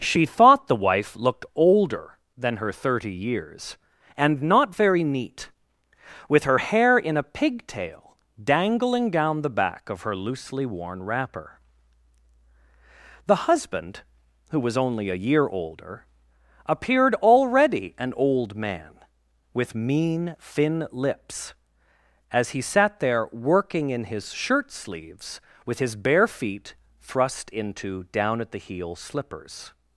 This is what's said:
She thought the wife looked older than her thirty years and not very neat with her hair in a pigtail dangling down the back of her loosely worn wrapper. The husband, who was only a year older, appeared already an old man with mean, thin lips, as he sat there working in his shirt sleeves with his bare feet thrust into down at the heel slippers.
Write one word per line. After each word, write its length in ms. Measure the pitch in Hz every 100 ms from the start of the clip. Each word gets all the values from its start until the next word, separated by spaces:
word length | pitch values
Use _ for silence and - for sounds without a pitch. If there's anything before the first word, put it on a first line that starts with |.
She 240 | - 180
thought 460 | 156 - 240 269 -
the 80 | 117
wife 360 | 95 95 107
looked 320 | - 123 - - -
older 640 | 170 208 180 101 78 _ _ -
than 200 | 123 110
her 140 | 107
thirty 400 | - 139 120 110
years 640 | 90 110 113 76 78 - - _ _ _ -
and 260 | 147 143
not 320 | 151 220 262
very 300 | 180 208 180
neat 460 | 156 135 110 - - _ _ _ _ _ - - -
with 160 | 147 139
her 140 | 131
hair 420 | - 214 247 247
in 180 | 160 151
a 60 |
pigtail 920 | 139 - 302 240 - 110 87 76 _ _ _ -
dangling 680 | 104 147 196 233 247 247 233
down 320 | 170 156 151
the 80 | 147
back 400 | 107 92 85 -
of 120 | 98
her 140 | 110 98
loosely 520 | 101 127 - 135 135
worn 340 | 90 87 92
wrapper. 580 | 95 120 131 82 76 - _ _ _ _ _ _ _ _ _ _ _ _ _ - - - -
The 220 | 196 -
husband, 520 | 339 - 85 85 - _ _ _ _ _
who 80 | 156
was 180 | 120 117
only 320 | 127 113 101
a 140 | 92
year 240 | 110 151 139
older, 580 | 92 82 80 85 104 _ _ _ _ _ _ -
appeared 480 | 156 - 262 262 -
already 800 | 208 247 262 262 294 151 92 -
an 160 | 127
old 420 | - 139 131 113 104
man 440 | 107 87 78 - _ _ _ _ _
with 220 | 120 123
mean, 640 | 113 117 147 165 165 170 160
thin 460 | - - 151 160 156
lips, 640 | 123 135 - - - - - _ _ _ _ _ _ _
as 200 | 120 120
he 120 | 139
sat 380 | - 202 208 208
there 260 | 135 120 113
working 580 | 117 127 185 196 170 143
in 140 | 123
his 280 | 110 107 -
shirt 380 | - - 277 277
sleeves 680 | - - 85 80 90 - - _ _ -
with 140 | 120
his 160 | 127 110
bare 320 | 120 165 226
feet 480 | - 110 101 - - _ _
thrust 480 | - 131 131 - -
into 540 | 110 104 - 101 95 90
down 280 | 107 104 117
at 120 | 113
the 120 | 98
heel 300 | - 92 87
slippers. 800 | 87 - 147 - 80 71 - - _ _